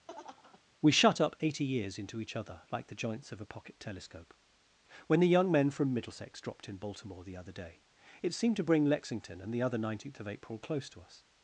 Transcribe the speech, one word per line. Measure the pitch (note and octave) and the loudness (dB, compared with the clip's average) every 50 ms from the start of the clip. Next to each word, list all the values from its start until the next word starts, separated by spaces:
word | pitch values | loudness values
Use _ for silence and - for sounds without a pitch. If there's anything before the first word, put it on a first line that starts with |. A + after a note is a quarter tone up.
| _ - F4 - - - - _ - - - - _ _ _ _ | _ -16 -18 -16 -16 -18 -20 _ -20 -20 -20 -20 _ _ _ _
We | - D3+ | 4 6
shut | C#3 - - A3 - - | 6 8 6 6 6 4
up | - D3+ - _ | 0 -2 0 _
eighty | D#3+ D#3 C#3+ - D3 | -2 -2 -2 -2 -4
years | C3 C3 B2 G2 G2 F#2+ | -2 0 -2 -2 -2 -6
into | - G2+ F#2+ - A2+ | -8 -10 -8 -8 -8
each | A2 - - | -8 -6 -6
other | A#2 G2+ - F2+ F2 - _ | -8 -8 -8 -14 -16 -10 _
like | - A#2 - | -8 -8 -8
the | - A2 | -10 -10
joints | - - A#2 A2 B2+ C#3 - | -6 -6 -4 -6 -6 -10 -14
of | B2 G2 | -14 -14
a | G#2 | -12
pocket | _ - A2 - - - _ | _ -14 -16 -16 -18 -20 _
telescope. | - A2+ G2 F2+ - - - E2 E2 _ - _ _ _ _ _ _ _ _ _ _ _ - - - | -12 -10 -10 -10 -12 -14 -16 -18 -18 _ -20 _ _ _ _ _ _ _ _ _ _ _ -20 -20 2
When | - D#3+ E3+ | 4 6 6
the | F3 | 8
young | F3 F3 F3+ F#3 F#3+ | 8 6 6 6 6
men | E3 D3 C#3 C#3+ | 6 6 6 4
from | C#3 - D3 C3+ | 4 2 0 2
Middlesex | B2+ A#2 - - - - G#2+ - - | 2 0 -2 -4 -12 -12 -14 -14 -14
dropped | - - - - - - | -10 -10 -10 -10 -10 -12
in | - G2+ | -12 -10
Baltimore | F#2 G#2+ G#2 G2 - - F#2+ F2+ F2+ F2+ | -8 -8 -10 -10 -10 -12 -14 -14 -12 -12
the | G2 F#2 | -12 -12
other | F#2 F2 G2 F2+ | -12 -12 -14 -12
day, | - F2+ E2 E2+ _ _ _ _ _ _ - - - | -12 -14 -14 -16 _ _ _ _ _ _ -20 -12 -4
it | - F3+ F3 | -4 -4 0
seemed | - - A#3 A3 | 2 2 2 2
to | G3+ E3 | 2 4
bring | C#3+ E3 D#3 D3 | 4 4 6 6
Lexington | C#3+ D3 - - - B2 G#2+ - - F2 F2+ | 4 4 2 0 -6 -8 -8 -8 -10 -14 -10
and | F#2+ G#2+ A#2 | -6 -4 -2
the | A#2+ B2 | 0 0
other | B2+ B2 | 0 0
Nineteenth | A2+ A2 A2 A2 G2+ - C#3+ C3+ - | 0 -2 -2 -4 -6 -8 -14 -14 -10
of | G#2 | -10
April | G#2 G2+ - - - A2+ A2 | -10 -10 -10 -10 -12 -12 -12
close | - - D#3+ C#3+ - - | -6 -4 -4 -4 -6 -8
to | - F2 | -18 -20
us. | E2+ - - - _ _ _ _ | -20 -20 -20 -20 _ _ _ _